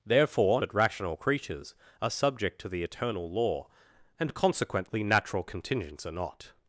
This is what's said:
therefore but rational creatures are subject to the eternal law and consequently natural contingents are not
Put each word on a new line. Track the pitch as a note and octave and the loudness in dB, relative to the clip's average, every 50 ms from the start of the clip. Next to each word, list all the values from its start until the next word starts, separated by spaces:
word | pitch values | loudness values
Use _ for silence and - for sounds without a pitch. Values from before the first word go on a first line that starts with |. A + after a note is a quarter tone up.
| _ | _
therefore | G#2+ A#2 C3+ D3+ - - - G#2 F#2+ A2 C3+ | 4 6 6 6 4 4 2 4 4 4 4
but | - F#2 - | 2 0 2
rational | G#2 A2 G#2+ - - G2+ F2 D#2+ | 2 2 2 2 -2 -4 -4 -4
creatures | - - C3 C#3+ C#3 - - E2+ C#2+ - - _ _ - - _ _ | -2 0 0 0 0 -2 -8 -10 -10 -10 -14 _ _ -20 -20 _ _
are | - A#2 | -4 -4
subject | - - - C#3+ C3+ A2 G2+ F2+ - - | 0 2 0 0 2 0 -4 -4 -4 -6
to | - G2 | -10 -6
the | F#2 F2 E2+ | -4 -4 -4
eternal | - - - B2 A#2+ G#2+ F#2 E2+ E2 | -4 -4 -4 -4 -4 -2 -4 -6 -4
law | F2 A2 A#2+ G#2+ E2 C#2 - _ _ _ - _ _ - - _ _ _ | 0 0 0 2 0 -2 -6 _ _ _ -20 _ _ -20 -20 _ _ _
and | E3 D#3+ - | -6 -4 0
consequently | - - F#3+ - - A#2+ - - G2 F2+ - - A2 G#2+ | 2 2 2 2 2 -4 -2 -2 -4 -4 -2 -4 -2 2
natural | G2+ A2 G#2 - - - F#2+ F2 | 4 4 2 2 0 -4 -4 -4
contingents | - - F2+ - - C3+ B2 F2 D2 D2 - - | -4 -8 -10 -4 -2 -4 -4 -4 -6 -12 -10 -10
are | F2 | -8
not | D#2+ F2 F2+ D2 - _ - - _ _ _ | -6 -6 -6 -6 -8 _ -20 -20 _ _ _